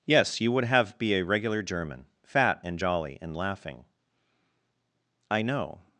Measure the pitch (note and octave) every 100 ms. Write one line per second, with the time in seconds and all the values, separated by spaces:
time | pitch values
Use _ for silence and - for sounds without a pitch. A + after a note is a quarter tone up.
0 | - D3+ G#2 - A2+ B2+ A#2 B2+ G2+ -
1 | A2 F#2+ F2 G#2+ A2 G#2+ F#2+ F2 D#2+ B1+
2 | - _ _ C#3 A#2+ - F2 E2+ F#2 F2
3 | D2+ C#2 E2 D#2+ F#2+ G2 - B1 - _
4 | _ _ _ _ _ _ _ _ _ _
5 | _ _ _ G#2+ A2 C#3 D2 D2+ _